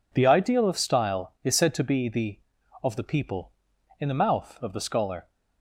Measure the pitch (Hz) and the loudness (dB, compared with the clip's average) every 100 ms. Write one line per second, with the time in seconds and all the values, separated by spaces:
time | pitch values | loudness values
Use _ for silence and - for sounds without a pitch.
0 | _ 127 127 160 196 247 208 170 - 131 | _ 2 6 6 4 2 0 -2 0 0
1 | 107 95 90 _ 135 - 170 - 131 135 | 0 -2 -6 _ -2 2 2 0 -2 0
2 | 120 117 110 98 _ _ _ - 135 - | 0 -2 -4 -8 _ _ _ -6 -4 -4
3 | 113 151 - 95 - _ _ _ _ _ | -4 -4 -2 -8 -8 _ _ _ _ _
4 | 143 135 214 131 - - 113 101 - 120 | -4 0 0 0 -4 -12 -8 -6 -4 -2
5 | 101 90 - _ _ _ | -2 -6 -12 _ _ _